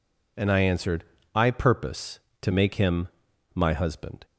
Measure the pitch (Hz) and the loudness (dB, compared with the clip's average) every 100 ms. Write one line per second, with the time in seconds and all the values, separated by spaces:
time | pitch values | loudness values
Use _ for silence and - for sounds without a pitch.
0 | _ _ _ - 101 98 95 90 - 82 | _ _ _ -4 0 2 2 0 -2 -4
1 | - _ _ 107 120 120 135 113 65 - | -6 _ _ 0 0 2 0 2 -4 -10
2 | - - _ _ - 95 98 - 95 87 | -14 -18 _ _ -2 2 2 2 0 0
3 | 87 _ _ _ _ 90 85 80 85 - | -4 _ _ _ _ 0 0 2 -2 -4
4 | - - - | -14 -16 -20